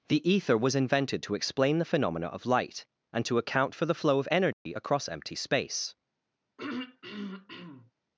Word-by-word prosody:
The 150 +3 +3
ether 190 - +4
was 130 +4 +2
invented 135 0 +1
to 105 - -3
explain 135 +8 +2
the 170 - +1
phenomena 85 - 0
of - - -11
light, - - 0 0.3
and 115 +1 0
to 120 - +1
account 130 +3 +1
for 170 - -1
the 170 - +2
flow 145 -4 +2
of 140 - -1
energy 180 +1 +1
across - - -2
empty - - -9
space. - - -1
140 Hz, 155 wpm, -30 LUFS, 125-165 Hz, 0.3 s, ether